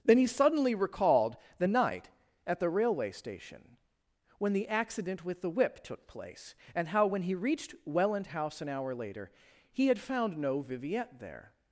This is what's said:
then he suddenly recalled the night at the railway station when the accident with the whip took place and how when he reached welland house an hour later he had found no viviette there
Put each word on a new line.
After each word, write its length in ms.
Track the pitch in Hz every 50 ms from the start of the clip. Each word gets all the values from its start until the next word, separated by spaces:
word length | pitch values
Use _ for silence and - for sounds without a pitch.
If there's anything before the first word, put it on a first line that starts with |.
| _
then 140 | - 226
he 100 | 254 254
suddenly 480 | 233 - - 277 311 320 302 269 254 233
recalled 640 | 190 196 185 - - 202 175 143 120 110 117 123 - - - - _
the 80 | 180
night 460 | 185 208 254 233 127 92 90 - - _ _ _ _ _ _ _
at 120 | - 175 -
the 100 | 185 170
railway 420 | 165 202 226 240 202 143 113 101
station 680 | 92 - - 120 101 87 - - - 57 - - - _ _ _ _ _ _ _ _ _ _ _ _
when 160 | _ 202 202 202
the 140 | 196 214
accident 580 | - 214 214 226 - - - 185 175 190 180 160
with 160 | 180 180 180
the 80 | - 175
whip 340 | 165 233 240 - - - -
took 240 | - 127 - _
place 460 | - - 113 90 90 - - - - - _ - - -
and 140 | 175 170 156
how 160 | 180 214 214
when 180 | 196 196 196 175
he 100 | 180 190
reached 400 | 180 190 262 320 - - - - - _
welland 420 | - 147 175 185 208 214 202 190
house 340 | - 147 160 151 151 - -
an 60 | 156
hour 260 | 147 139 135 135 131 127
later 380 | 120 113 101 98 107 98 - _ _ _ - _ _ _ _
he 160 | _ - 269
had 120 | 269 247 202
found 380 | - - 262 254 233 214 170
no 240 | 156 147 135 135 143
viviette 580 | 139 120 131 123 131 147 190 240 233 - 143 120
there 340 | 110 87 69 55 - - _ _ _ _